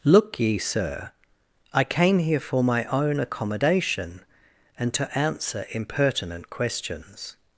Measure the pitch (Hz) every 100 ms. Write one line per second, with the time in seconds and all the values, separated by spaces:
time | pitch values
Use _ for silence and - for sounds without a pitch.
0 | 143 196 - - 110 101 - 110 85 71
1 | - _ _ _ _ _ _ 139 135 -
2 | 180 196 160 151 - 131 123 120 - 135
3 | 147 147 131 - 104 107 143 185 - -
4 | 87 90 - _ _ _ _ - 120 -
5 | 143 135 151 - - 107 - 113 107 -
6 | 139 - 87 85 - - 120 - - 80
7 | 80 95 - - _